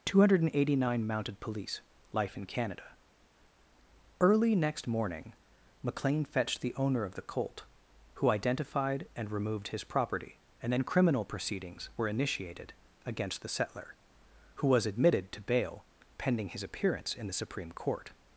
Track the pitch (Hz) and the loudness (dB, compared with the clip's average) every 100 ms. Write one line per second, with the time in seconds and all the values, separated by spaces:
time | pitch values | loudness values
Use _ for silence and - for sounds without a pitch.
0 | - 196 202 190 160 143 143 139 127 120 | 4 6 6 6 4 2 2 4 2 0
1 | 110 110 101 101 110 107 95 - _ _ | 0 -2 -4 -8 -8 -6 -6 -10 _ _
2 | - 107 101 - 98 - 113 95 - - | -4 -2 -2 -4 -6 -4 -4 -6 -14 -20
3 | _ _ _ _ _ _ _ _ _ - | _ _ _ _ _ _ _ _ _ -20
4 | - _ 180 214 226 208 151 - - 113 | -20 _ 6 6 6 4 2 -2 -2 0
5 | 104 82 107 - _ _ - _ 120 - | 0 -4 -10 -20 _ _ -20 _ -6 -2
6 | 135 151 147 - 117 - - - 135 127 | 0 0 0 0 0 -2 -4 0 2 2
7 | 101 - - - - - - - _ - | -2 -6 -6 -4 -4 -8 -20 -20 _ -20
8 | - - 135 107 123 131 143 143 135 139 | -20 0 2 4 2 0 -2 -2 -2 -4
9 | - - 107 104 107 107 101 107 - 139 | -6 -8 -4 -2 -2 -4 -4 -8 -2 -2
10 | 123 95 - - _ _ 120 123 131 180 | 0 -4 -6 -18 _ _ -2 0 2 4
11 | 180 131 101 98 - 98 90 87 - - | 6 4 -2 -6 -4 -6 -8 -12 -12 -2
12 | 110 110 139 - 90 87 - - - _ | -2 0 -2 -4 -8 -10 -14 -18 -20 _
13 | - 113 98 - - - - - - - | -8 -4 -4 -4 -8 -4 -4 -4 -14 -20
14 | _ - - - - - 139 127 107 101 | _ -20 -20 -20 -20 -2 4 4 4 4
15 | 165 120 92 - 104 123 90 87 - _ | 4 4 -2 -12 0 0 0 -6 -18 _
16 | - - - 117 98 101 98 - 196 98 | -20 -4 0 0 -2 -6 -10 -2 -2 -2
17 | - 120 104 92 110 - 82 - - 110 | -6 -6 -6 -6 -6 -8 -10 -6 -4 -4
18 | - - - | -8 -20 -20